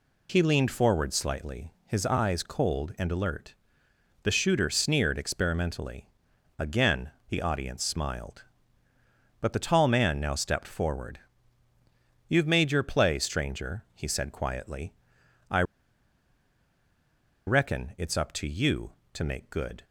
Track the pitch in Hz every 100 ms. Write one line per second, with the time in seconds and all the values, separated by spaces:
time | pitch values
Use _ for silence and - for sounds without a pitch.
0 | _ _ - 185 160 147 131 - 120 87
1 | 69 - 71 69 73 64 - _ _ 110
2 | 98 131 107 87 - - 117 69 78 -
3 | 90 87 95 - - _ _ _ _ _
4 | _ _ - - 196 170 78 - - 151
5 | 85 69 - - 87 82 87 - 67 64
6 | _ _ _ _ _ - 78 110 127 65
7 | 64 _ - 90 85 71 65 65 - 82
8 | 71 62 58 - - _ _ _ _ _
9 | _ _ _ _ 113 110 - 165 143 120
10 | 101 71 73 69 - 78 - - 80 67
11 | 58 - _ _ _ _ _ _ _ _
12 | _ _ _ 165 151 170 151 143 131 147
13 | 95 71 - - 69 67 65 95 _ _
14 | 73 - 69 - 67 64 - 69 82 _
15 | _ _ _ _ _ 92 90 _ _ _
16 | _ _ _ _ _ _ _ _ _ _
17 | _ _ _ _ - 135 139 65 65 -
18 | 85 - 76 - 76 80 147 127 55 _
19 | _ - 78 65 - - 62 58 _